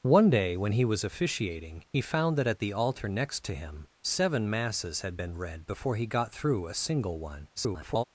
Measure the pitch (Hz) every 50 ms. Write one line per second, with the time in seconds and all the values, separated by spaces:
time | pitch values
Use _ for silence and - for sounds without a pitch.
0 | - 127 147 196 220 202 139 107 95 90 87 92 98 104 104 120 127 113 107 101
1 | - 98 - - 175 170 - - 113 90 82 80 80 80 80 82 - _ - 139
2 | - - - 160 160 165 160 143 127 120 107 - 110 101 98 104 117 127 131 -
3 | - 101 95 110 139 - - - - - 98 69 76 76 73 76 73 - _ _
4 | - - - - 185 185 151 120 107 104 107 113 117 117 107 - - 87 80 -
5 | - 95 90 90 90 87 85 85 90 85 80 80 82 - 101 - - 135 117 107
6 | 120 107 - 120 117 117 - - - 151 135 98 85 82 - - - - 160 143
7 | 110 92 85 80 78 76 73 73 73 - _ - - 113 92 87 - - - 110
8 | 123 _